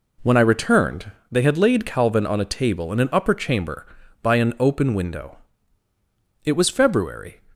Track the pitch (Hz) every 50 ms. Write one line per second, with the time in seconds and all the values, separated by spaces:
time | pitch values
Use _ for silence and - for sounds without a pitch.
0 | _ _ _ _ - 117 123 123 117 113 110 - - - 240 208 101 67 64 90
1 | - 104 - _ _ _ - 123 123 147 147 165 196 233 254 233 - - - 131
2 | 120 117 107 110 104 - 104 104 101 - - - 135 120 92 87 85 82 98 117
3 | 127 135 - 190 190 - 202 - - - 135 101 85 78 73 - - - - -
4 | - - _ _ - 113 117 120 117 117 - - 123 139 139 - 143 135 107 98
5 | 87 87 82 73 - - - - - _ _ _ _ _ _ _ _ _ _ _
6 | _ _ _ _ _ _ _ _ _ 151 143 - - - - - 269 269 185 113
7 | 90 69 58 57 50 - - _ _ _ _